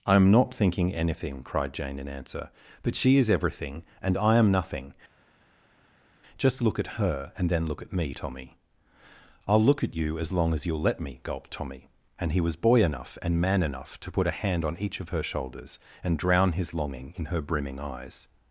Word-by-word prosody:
"I 95 - +5
am 95 0 +8
not 125 +4 +6
thinking 95 -5 +1
anything," 80 -4 -3
cried - - -3
Jane 70 -1 -5
in 70 - -9
answer. 70 -1 -7 0.3
"But - - -2
she 130 +1 +6
is 130 -5 +5
everything, 80 -4 -1 0.2
and 95 -1 +1
I 110 +2 +4
am 110 -4 +6
nothing. 70 -7 -2 1.4
Just 130 -1 +4
look 115 -3 +1
at - - -4
her 75 -9 -1
and 90 -3 +1
then 85 -1 +1
look 75 - -5
at - - -14
me, 80 -7 -2
Tommy." 65 0 -9 0.9
"I'll 110 +2 +5
look 140 +5 +4
at - - -3
you 80 -1 -2
as 80 +2 -1
long 85 -3 +2
as 75 0 -2
you'll 80 -3 -2
let - - +1
me," 65 -2 -8
gulped - - -8
Tommy, 65 -1 -7 0.3
and 85 -2 -2
he 90 - +2
was 85 -2 0
boy 115 +5 +6
enough 75 -7 -3
and 85 0 0
man 95 +1 +3
enough 70 -5 -5
to - - -7
put - - +1
a - - -1
hand 90 -4 0
on 80 +1 -2
each 100 0 -4
of - - -8
her - - -1
shoulders, 65 -1 -5 0.2
and 85 -3 0
drown 90 +1 +4
his 90 -1 -2
longing 70 -2 -5
in 85 -4 -5
her 85 0 -2
brimming 70 -3 -4
eyes. 70 -3 -8
85 Hz, 210 wpm, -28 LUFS, 70-95 Hz, 1.4 s, am